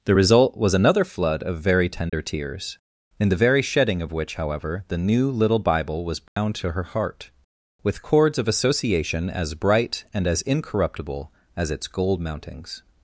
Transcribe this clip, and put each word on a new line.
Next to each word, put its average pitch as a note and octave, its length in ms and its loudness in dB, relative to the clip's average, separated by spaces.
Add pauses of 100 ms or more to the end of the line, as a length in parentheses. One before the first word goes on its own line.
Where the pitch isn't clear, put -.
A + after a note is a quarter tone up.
The G2+ 100 4
result G#2 420 6
was G2 180 2
another C#3+ 300 4
flood D#2 400 -2
of E2 160 -4
very F2+ 300 2
tender E2 320 -6
tears; C#2+ 560 -10 (420)
in G#2 80 2
the F#2 80 4
very B2+ 260 4
shedding A2 400 0
of D#2+ 120 -6
which D#2+ 220 -4
however D#2+ 520 -6
the F2 100 -4
new A2+ 320 2
little A2 300 2
Bible D#2+ 460 0
was E2 160 -6
bound G#2+ 340 -6
to F2 160 -4
her F2+ 120 -4
heart - 480 -6 (520)
with - 180 -2
cords D3+ 360 2
of A2 100 -2
association F#2+ 840 0
as D#2+ 260 -4
bright G#2 580 0
and F#2+ 120 0
as E2+ 180 0
incorruptible D#2+ 920 -4 (240)
as E2+ 120 -2
its D2 180 -6
gold F#2 340 -2
mountings. D2+ 600 -10 (220)